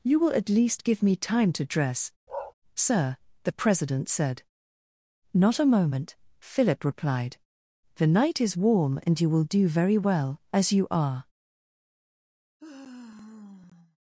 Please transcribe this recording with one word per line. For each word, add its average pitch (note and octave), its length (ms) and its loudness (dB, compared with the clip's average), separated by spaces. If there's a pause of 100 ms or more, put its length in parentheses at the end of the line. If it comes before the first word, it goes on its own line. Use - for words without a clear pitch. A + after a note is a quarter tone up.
"You C#4+ 160 2
will D#4+ 140 2
at - 160 -2
least A3+ 340 2
give A3+ 200 0
me G3 120 4
time G#3+ 380 0
to D3 120 -4
dress, C#3 460 -2 (640)
sir?" C#3+ 420 0 (280)
the F3+ 80 -2
president C#3+ 560 -2
said. C3 340 -2 (920)
"Not G3 260 4
a D#4 60 0
moment," E3+ 520 0 (240)
Philip G#3+ 420 0
replied. B2+ 540 -4 (600)
"The D#3+ 100 2
night A#3 340 2
is G3+ 160 0
warm, F3 500 0
and E3+ 140 2
you E3 80 2
will D#3+ 160 2
do G3 240 2
very F3 300 0
well, D#3+ 420 -2 (120)
as G3 200 0
you G3 180 2
are. C#3 360 -2 (2750)